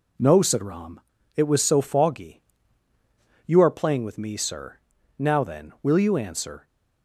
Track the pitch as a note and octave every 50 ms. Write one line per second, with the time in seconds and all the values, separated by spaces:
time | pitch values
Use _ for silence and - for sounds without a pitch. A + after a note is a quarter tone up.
0 | _ _ _ - A#2+ C3+ E3 G3 F3+ - - G#2+ G2 G2 F2 E2+ E2 D#2+ E2+ -
1 | _ _ _ _ _ _ _ - D3+ D3 D3+ C#3 - - D#3+ C#3+ B2+ - - C#3
2 | D3+ E3 C3+ - F2 D#2+ - _ _ _ _ _ _ _ _ _ _ _ _ _
3 | _ _ _ _ _ _ _ _ _ - D#3+ F3+ F3+ D3+ - - - D#3+ D3 B2+
4 | A2+ G#2 - - G#2+ A2 G#2 G2+ - - E2+ D2 C2+ C2+ - _ _ _ _ _
5 | _ _ _ - C#3 D3 D3+ D3 C3+ - D#2 D2+ D2+ D#2 - _ - C#3 D3+ F#3
6 | G3+ G#3+ G3+ D3 G#2+ F2+ D#2 - - E2 D2 - _ _ _ _ _ _ _ _